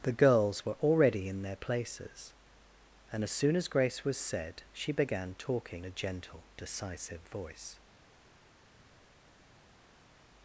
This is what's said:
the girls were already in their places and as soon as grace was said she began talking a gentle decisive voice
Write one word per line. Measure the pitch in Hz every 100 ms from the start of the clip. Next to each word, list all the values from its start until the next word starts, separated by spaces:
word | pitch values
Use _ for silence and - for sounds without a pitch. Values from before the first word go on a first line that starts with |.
the | -
girls | 117 139 120 104 98
were | - 107
already | 151 160 135 104 95
in | 98
their | 98
places | 98 - 120 117 - - - - - - - - - - - -
and | 110
as | 107
soon | - 143
as | 175 170
grace | 139 127 -
was | 143 131
said | - 95 80 - -
she | - -
began | 147 139 98 92
talking | 92 - 123 - 87 92
a |
gentle | 92 98 92 - 80 - -
decisive | 87 - 98 87 - 85 -
voice | 107 82 - - - - - - - - - - - - - - - - - - - - - - - - - - - - -